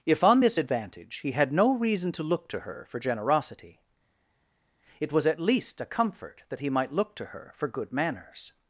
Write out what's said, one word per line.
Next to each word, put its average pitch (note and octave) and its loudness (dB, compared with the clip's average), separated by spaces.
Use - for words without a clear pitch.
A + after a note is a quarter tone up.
If D#3 4
on A#3+ 8
this A#3+ 4
advantage A2+ -2
he C#3 -4
had C3+ 2
no G#3 4
reason G#3+ 0
to D#3+ -6
look D#3+ -2
to G2+ -6
her - -10
for B2 -8
generosity, A#2 -2
it D3 -4
was D3 4
at D#3 2
least G3+ 2
a A#2+ -4
comfort - -4
that C3 -8
he C#3+ -4
might C3 0
look G3 -2
to A2 -10
her - -16
for D3+ -4
good A2+ -6
manners. C3+ -6